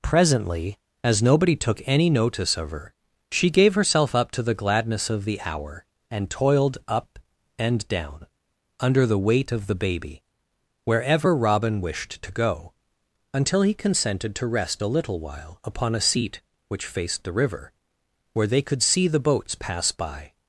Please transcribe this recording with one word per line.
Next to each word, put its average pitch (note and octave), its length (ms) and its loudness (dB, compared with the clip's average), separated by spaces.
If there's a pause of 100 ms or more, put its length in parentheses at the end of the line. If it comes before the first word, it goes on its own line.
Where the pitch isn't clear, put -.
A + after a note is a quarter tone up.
Presently, G#2 760 2 (260)
as A2 200 4
nobody D#3+ 320 6
took - 300 -2
any D3+ 240 4
notice A2+ 480 0
of D#2 140 -8
her, - 220 -12 (380)
she - 180 2
gave F#3+ 260 6
herself D#3+ 380 2
up A#2+ 180 0
to B2 120 -4
the A2+ 120 0
gladness G#2+ 540 -2
of G#2 160 -2
the G#2 160 -4
hour, D2+ 440 -8 (240)
and G2+ 200 -4
toiled C#3 480 2 (100)
up - 300 -4 (400)
and A#2 300 0
down, D#2 380 -6 (540)
under C3 260 4
the G#2+ 140 2
weight A2+ 320 2
of G#2+ 160 -4
the G#2 80 0
baby, F2 480 -6 (600)
wherever D3 520 2
Robin G#2+ 440 2
wished - 420 -8
to - 100 -14
go, G2 420 -4 (600)
until C#3 280 0
he G3+ 120 2
consented A2 600 -2
to B2+ 120 -4
rest A2 360 -2
a G#2 60 -2
little G2 320 -2
while D2+ 440 -12
upon A2+ 300 -2
a G#2+ 80 -2
seat - 400 -2 (260)
which G2 180 -8
faced - 380 -6
the F#2 80 -6
river, A2+ 400 -2 (600)
where G#2+ 140 2
they C3 140 2
could C3 200 -2
see F#3 240 2
the D#3 140 2
boats C3+ 360 0
pass - 360 -4
by. D2 420 -8 (140)